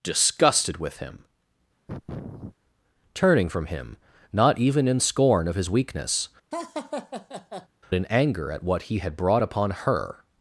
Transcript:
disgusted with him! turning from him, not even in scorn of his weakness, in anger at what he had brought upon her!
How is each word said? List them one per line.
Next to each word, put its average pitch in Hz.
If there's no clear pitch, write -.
disgusted -
with 78
him! -
turning 147
from 80
him, 67
not 120
even 135
in 127
scorn 117
of 87
his 87
weakness, -
in 92
anger 98
at -
what 90
he 107
had 85
brought 95
upon 101
her! 82